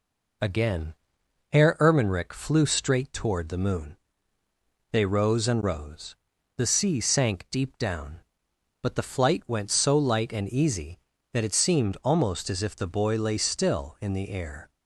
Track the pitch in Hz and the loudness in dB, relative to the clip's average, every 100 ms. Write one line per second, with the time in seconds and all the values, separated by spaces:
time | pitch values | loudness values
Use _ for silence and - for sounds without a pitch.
0 | _ _ _ _ 107 110 113 87 80 - | _ _ _ _ -4 0 0 -2 -6 -12
1 | _ _ _ _ _ 147 156 - 156 160 | _ _ _ _ _ 4 4 6 4 6
2 | 104 92 - - - 156 147 - - 127 | 2 0 -2 -10 0 2 4 2 2 0
3 | 135 - 117 90 82 90 98 90 76 - | 0 -4 -2 -2 -2 -2 0 -2 -6 -18
4 | _ _ _ _ _ _ _ _ _ 113 | _ _ _ _ _ _ _ _ _ 0
5 | 98 104 107 113 110 117 101 78 76 78 | 2 2 2 2 2 0 0 -4 -10 -16
6 | - - _ _ _ - 120 - 202 135 | -18 -20 _ _ _ -4 0 2 0 0
7 | - - 123 92 - 131 135 _ 107 85 | 0 2 2 0 -4 -4 -4 _ -4 -4
8 | 71 80 _ _ _ _ _ _ 123 - | -8 -14 _ _ _ _ _ _ -4 -4
9 | - - 127 190 - 113 101 - - 147 | -4 2 2 2 -2 -4 -2 0 2 2
10 | 139 110 113 110 98 127 156 98 73 87 | 2 0 -2 -4 -2 0 0 -2 -10 -16
11 | _ _ _ 120 107 - - 165 107 92 | _ _ _ -4 0 0 2 2 0 -2
12 | 127 170 113 85 - 92 104 - 92 101 | 0 2 0 -2 -4 -4 -4 -4 -4 0
13 | 104 110 110 107 - - 185 95 71 - | 0 0 -2 -2 -2 0 0 0 -6 -8
14 | 101 95 98 98 80 73 - _ | -4 -4 -4 -6 -8 -12 -18 _